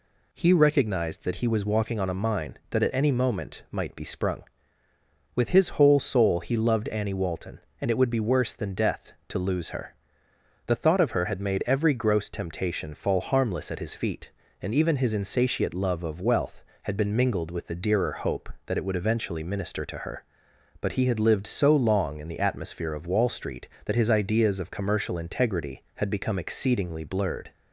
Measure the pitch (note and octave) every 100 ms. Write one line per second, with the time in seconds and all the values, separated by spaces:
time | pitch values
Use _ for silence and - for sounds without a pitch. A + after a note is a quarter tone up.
0 | _ _ _ - E3+ F3+ D3+ C#3 A2 F#2
1 | E2 - - F2 A#2+ A2 G2+ G#2+ A2 A2
2 | F#2+ F#2 A2 G2+ D2+ - _ A2+ G#2+ C3
3 | D3 B2 B2+ G2 C#2 - - G2 F2 -
4 | D#2 - G2+ E2+ - _ _ _ _ _
5 | _ _ _ - A#2+ F#3 F#3 - C#3+ C#3+
6 | - B2+ A2 F2 - A2+ A2+ A2 A#2 A2
7 | G2+ F#2+ F#2 E2 - - _ _ C#3+ A2+
8 | B2+ A#2 G#2+ C3 B2 - G2+ F#2+ G#2+ D#2
9 | - - _ - F#2 F#2 E2 - - _
10 | _ _ _ _ _ _ - A#2+ D#3 F#3
11 | D3 F#2 F2 F#2+ G2+ G2 - C3+ D#3 B2+
12 | A2 G#2+ - - F2 - F#2 - D2+ D2
13 | G#2 F#2+ - C3+ B2 E2 - D#2+ E2 -
14 | G#2+ - - _ _ _ G2+ B2+ D#3 C#3
15 | B2 G#2+ G2 - B2+ - F#2 F2+ F#2+ F2
16 | E2+ D#2+ G2+ A2+ C2+ - - _ - G2
17 | G2+ A2 B2+ G2+ E2 F2 - F2 G#2 G#2
18 | E2 - F#2 D2 - - - F#2+ F2 F#2
19 | F#2+ A2+ - E2 D#2+ G2 F2 - D2+ D#2
20 | - A1+ _ _ _ _ _ - G2 -
21 | B2+ A2 A2 G#2 G2 - C#3+ D3+ A2+ G#2+
22 | D#2 D2+ D#2 E2 G2 D2+ D#2+ - E2 D2+
23 | E2+ G2 A#2+ - D2 B1 - - - A2
24 | A2 A2 G2 A2 A2 G2 E2+ - G2 G#2
25 | - F2 E2 - B2 F#2 D2+ C2 _ -
26 | G2+ F#2+ - G2 - - C3 A2+ F2+ D#2+
27 | D#2+ F#2+ F#2+ C2+ - _ _